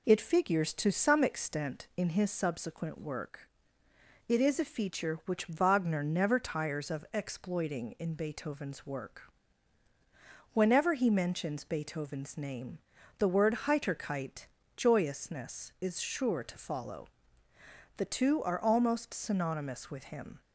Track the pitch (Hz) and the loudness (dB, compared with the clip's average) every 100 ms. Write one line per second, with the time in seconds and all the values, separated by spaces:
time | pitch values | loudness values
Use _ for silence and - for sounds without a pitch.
0 | - 214 - 339 - 160 151 - 208 - | 6 4 6 2 4 2 2 0 0 2
1 | - 302 277 - - 151 143 - - - | 4 4 4 0 -6 -4 -4 -6 -10 -2
2 | 175 170 208 - 180 160 170 - 160 - | 0 2 0 0 -2 -2 -8 -6 -8 -6
3 | 151 127 - - - _ _ _ _ _ | -6 -6 -6 -14 -20 _ _ _ _ _
4 | - _ - 233 269 277 302 - 196 - | -20 _ 0 2 4 2 -2 -2 -4 -2
5 | 165 160 - 175 - 160 185 202 175 156 | -4 -4 -4 -6 -6 2 4 4 2 0
6 | 147 165 202 247 - 160 156 143 - 156 | 0 2 2 2 0 -4 -4 -4 -4 -6
7 | - 214 208 - 185 180 160 139 113 - | -4 -8 -6 -12 -6 -4 -2 -4 -8 -6
8 | 165 156 156 151 156 143 139 139 - 135 | -6 -4 -6 -6 -10 -8 -10 -10 -8 -8
9 | 107 - - _ _ _ _ _ _ _ | -10 -16 -20 _ _ _ _ _ _ _
10 | _ _ - - _ 226 214 254 320 277 | _ _ -20 -20 _ 4 8 8 6 4
11 | 240 202 175 180 160 147 - 160 151 160 | 4 4 2 -2 -4 -6 -4 -4 -4 -6
12 | 143 139 143 - 143 127 131 165 _ _ | -6 -6 -8 -8 -6 -6 -8 -14 _ _
13 | - - 196 190 208 226 - 294 - - | -20 0 2 4 4 2 0 2 2 -4
14 | - 143 131 - - _ _ - 240 226 | -4 -6 -6 -12 -20 _ _ 0 4 4
15 | 160 139 - 151 120 - - _ 185 - | 2 -4 -10 -10 -10 -12 -16 _ -6 -4
16 | - - 254 156 113 - - 139 117 82 | -6 -2 0 -2 -4 -14 -8 -6 -6 -10
17 | 53 _ _ _ _ _ - - - - | -14 _ _ _ _ _ -20 -20 -20 -6
18 | 196 - 262 302 185 175 226 233 240 233 | -6 2 2 2 0 0 2 4 4 2
19 | - - - 196 170 156 143 123 - 139 | -4 -10 -2 0 0 -2 -4 -8 -10 -12
20 | - 147 - - _ | -10 -12 -12 -16 _